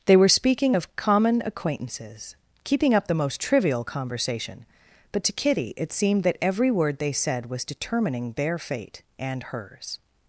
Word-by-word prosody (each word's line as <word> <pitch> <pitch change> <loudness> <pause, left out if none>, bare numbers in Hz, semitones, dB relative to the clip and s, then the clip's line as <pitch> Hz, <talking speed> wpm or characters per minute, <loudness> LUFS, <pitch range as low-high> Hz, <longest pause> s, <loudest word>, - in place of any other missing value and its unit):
They 195 - +9
were 190 +1 +8
speaking 260 +4 +5
of 180 - -1
common 225 +3 +3
acquaintances, 125 - -7 0.3
keeping 280 -3 +3
up 205 -1 +2
the 170 - +1
most 145 -4 -2
trivial 155 - +2
conversation, 125 -3 -5 0.5
but 205 -2 -3
to 210 - +3
Kitty 285 +6 -1
it 160 -1 -6
seemed 200 -2 +1
that 180 - +1
every 200 +8 +2
word 155 - 0
they 145 -1 -2
said 125 -2 -1
was 125 -1 -5
determining 135 - -3
their 155 +7 -2
fate - - -9 0.2
and 130 -2 -6
hers. 110 -7 -10
165 Hz, 165 wpm, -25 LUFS, 125-210 Hz, 0.5 s, They